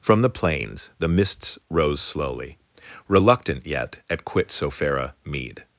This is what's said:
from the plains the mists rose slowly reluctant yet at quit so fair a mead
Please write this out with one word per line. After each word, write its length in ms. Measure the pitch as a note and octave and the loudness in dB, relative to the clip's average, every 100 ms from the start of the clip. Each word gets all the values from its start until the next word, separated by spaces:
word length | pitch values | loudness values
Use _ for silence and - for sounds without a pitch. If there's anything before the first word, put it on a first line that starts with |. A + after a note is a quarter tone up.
from 220 | - G#2+ | 4 4
the 80 | B2 | 4
plains 580 | - F2 D2 G#1+ G#1 - _ | 2 -2 -2 -6 -12 -16 _
the 100 | E2 | 0
mists 520 | F2 G#2 - - - _ | 2 2 -2 -6 -10 _
rose 320 | E2 D2+ C#2+ | 0 0 0
slowly 560 | - D2+ C#2 B1 B1+ - _ _ - - - | -6 -4 -6 -6 -12 -16 _ _ -20 -20 4
reluctant 600 | G2 G2+ B2 - C2+ D2+ | 6 6 4 0 -6 -6
yet 340 | C#2 A#1+ - - | -6 -6 -12 -8
at 160 | E2+ | -8
quit 260 | - - - | -2 -2 -2
so 200 | - D2+ | -2 -4
fair 260 | - D2 C#2 | -2 -2 -2
a 160 | C2+ - - | -4 -10 -10
mead 380 | C#2+ B1 - - | -10 -10 -14 -20